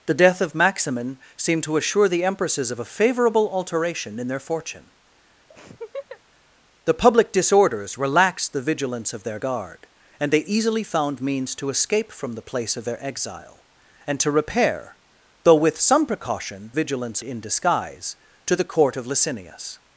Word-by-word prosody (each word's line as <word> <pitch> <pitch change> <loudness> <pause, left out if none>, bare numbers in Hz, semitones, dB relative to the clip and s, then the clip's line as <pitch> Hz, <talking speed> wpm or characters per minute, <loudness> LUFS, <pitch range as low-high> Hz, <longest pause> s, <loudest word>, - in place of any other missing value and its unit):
The 160 - +2
death 180 +1 +6
of 170 -5 -2
Maximin 135 -8 +1 0.2
seemed 165 -2 0
to 155 0 -1
assure 205 +6 +3
the 175 -1 -1
empresses 180 -9 -1
of 120 - -8
a 120 - -7
favorable 225 -1 +2
alteration 170 - -4
in 125 - -6
their 135 +1 -4
fortune. 160 +4 -8 1.9
The - - +2
public 235 -3 +5
disorders 185 - +3
relaxed 165 +8 +2
the 140 - -3
vigilance 125 -7 -3
of 110 - -12
their 105 - -7
guard, 125 +2 -7 0.3
and 145 0 -3
they 155 0 +4
easily 225 +1 0
found 145 -7 -2
means 135 -1 -3
to 140 - -7
escape 210 - +1
from 130 -4 -9
the 110 - -11
place 120 -2 -3
of 120 - -10
their 120 +3 -6
exile, 135 -2 -7 0.4
and 145 -2 -4
to 150 - +1
repair, 155 +10 0 0.5
though 165 -1 +9
with 155 0 +1
some 295 +4 +6
precaution, 110 - -7
vigilance 130 -7 -3
in 120 -5 -9
disguise, 110 -1 -1 0.3
to 180 - +2
the 180 0 -1
court 150 -6 +2
of 130 -2 -8
Licinius. 105 - -1
150 Hz, 160 wpm, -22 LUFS, 125-185 Hz, 1.9 s, though